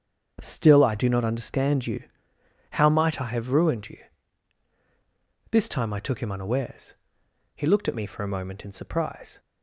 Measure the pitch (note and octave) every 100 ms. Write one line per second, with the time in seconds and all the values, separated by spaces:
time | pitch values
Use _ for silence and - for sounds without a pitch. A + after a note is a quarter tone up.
0 | _ _ _ - - - D#3 D3 B2+ G#2
1 | B2 B2 A2+ A2+ - C#3+ C#3 C#3+ A#2+ G2+
2 | - _ _ _ _ _ _ - D3+ D#3
3 | D#3+ - A#2+ A#2 A#2+ C#3 F3 A#2 - -
4 | - _ _ _ _ _ _ _ _ _
5 | _ _ _ _ _ A3 - C3+ A2+ G2+
6 | - B2+ A2+ G2 G2 C3 B2 - - -
7 | _ _ _ _ _ - D3 G3+ - A2+
8 | G2+ - G2+ G2 F#2 F#2+ G2+ - - E3
9 | D#3 - - - _ _